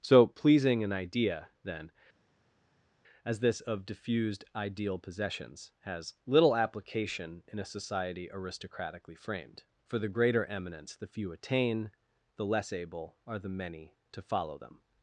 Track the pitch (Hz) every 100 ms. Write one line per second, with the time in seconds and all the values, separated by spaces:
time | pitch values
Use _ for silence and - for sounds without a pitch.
0 | - 131 113 - 151 151 135 117 104 98
1 | 90 120 110 82 76 _ 98 80 80 _
2 | - _ _ _ _ _ _ _ _ _
3 | _ _ - 110 120 110 - 104 95 104
4 | - 117 110 98 - 113 104 98 104 92
5 | - 90 101 - 62 71 - _ 101 85
6 | 80 - - 139 160 113 110 107 - 113
7 | 104 - 85 85 - 107 95 104 - 98
8 | 92 90 90 98 92 - 92 - 85 87
9 | - 82 - 98 65 - _ _ _ 117
10 | 104 95 120 117 95 101 90 80 76 -
11 | 104 - 95 82 - 127 123 110 107 _
12 | _ _ _ - 101 107 - 90 87 85
13 | 80 _ - 107 98 95 90 80 78 _
14 | _ - - 101 80 71 60 - _ _